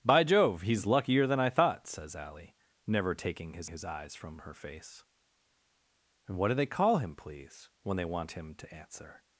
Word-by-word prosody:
"'By 165 - +7
Jove! 170 - +4
he's 105 -2 -1
luckier 135 +2 +3
than 140 0 +1
I 130 0 +3
thought,' 125 - +2
says - - -10
Allie, - - -15 0.3
never 100 -4 0
taking 80 -1 -8
his 85 -2 -11
his 80 -1 -12
eyes - - -10
from 80 -1 -15
her - - -16
face. - - -15 1.2
'And 95 - -9
what 100 +2 +1
do 125 - +2
they 145 +2 +1
call 195 - +3
him, 95 - -6
please, 70 -2 -17
when 100 -1 -4
they 90 - -3
want 85 -1 -6
him 80 -3 -13
to - - -18
answer?' - - -16
100 Hz, 190 wpm, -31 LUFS, 85-135 Hz, 1.2 s, By